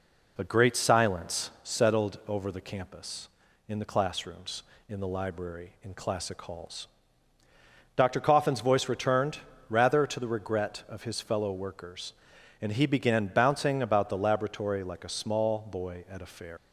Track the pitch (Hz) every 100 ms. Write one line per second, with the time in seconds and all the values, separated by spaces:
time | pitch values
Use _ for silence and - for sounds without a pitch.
0 | _ _ _ - 92 110 123 - - 117
1 | 113 90 85 - - - - - 113 110
2 | 104 - - 104 98 92 - 101 92 80
3 | - - - _ _ _ - 104 104 107
4 | 95 - 90 85 90 - - - - 101
5 | 95 95 95 87 87 85 87 _ 98 90
6 | - 92 - 92 - 85 - - - _
7 | _ _ _ _ _ _ _ - _ -
8 | 127 131 151 151 147 123 120 131 - 120
9 | - 131 143 - - - - 110 127 147
10 | 143 - 120 113 101 107 104 - - 110
11 | 120 107 - 107 104 95 98 - 87 90
12 | - _ _ - - _ 107 107 147 139
13 | 120 113 98 117 127 143 147 135 117 107
14 | 101 98 104 107 107 - 104 98 92 85
15 | 90 - 110 107 110 107 101 92 90 90
16 | 87 95 90 - 85 85 _